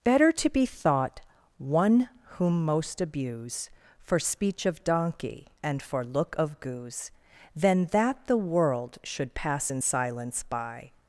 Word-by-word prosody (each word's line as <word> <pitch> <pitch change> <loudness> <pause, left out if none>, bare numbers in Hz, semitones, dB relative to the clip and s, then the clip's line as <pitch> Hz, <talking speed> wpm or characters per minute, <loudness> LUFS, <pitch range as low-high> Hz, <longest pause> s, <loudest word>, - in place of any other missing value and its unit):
Better 275 +7 +7
to 320 -1 +1
be 270 -2 +3
thought 140 - 0 0.4
one, 205 - +4 0.3
whom 170 -2 +2
most 155 +3 -1
abuse 125 -8 -5 0.3
For 175 - +2
speech 195 +5 -1
of 185 -2 -1
donkey 165 -4 -1
and 145 -2 -2
for 135 -1 -4
look 140 +6 -2
of 155 -1 -1
goose, 125 -2 -8 0.4
Than 185 +1 +3
that 260 +5 +2
the 250 - +4
world 160 - +1
should 135 -4 -6
pass 145 -2 -1
in 130 -1 -3
silence 125 -1 -1
by. 115 0 -7
155 Hz, 140 wpm, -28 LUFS, 130-185 Hz, 0.4 s, Better